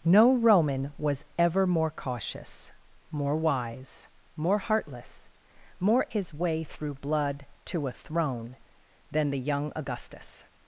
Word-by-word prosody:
No 215 Hz, +9 st, +9 dB
Roman 155 Hz, -, +4 dB
was 145 Hz, -2 st, -1 dB
ever 175 Hz, +3 st, +4 dB
more 160 Hz, -3 st, +2 dB
cautious, 125 Hz, -, -6 dB, 0.4 s
more 145 Hz, -1 st, 0 dB
wise, 130 Hz, -5 st, -1 dB, 0.3 s
more 170 Hz, +6 st, +2 dB
heartless, 190 Hz, -, -3 dB, 0.5 s
more 220 Hz, +7 st, +4 dB
his 200 Hz, -6 st, -2 dB
way 160 Hz, +1 st, -1 dB
through 150 Hz, -1 st, -6 dB
blood 140 Hz, 0 st, -2 dB, 0.2 s
to 155 Hz, -6 st, -2 dB
a -, -, -2 dB
throne, 130 Hz, -6 st, -3 dB, 0.5 s
than 150 Hz, -2 st, +2 dB
the 140 Hz, -, -1 dB
young 145 Hz, +2 st, -1 dB
Augustus. 135 Hz, -6 st, -7 dB
150 Hz, 125 wpm, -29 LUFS, 140-170 Hz, 0.5 s, No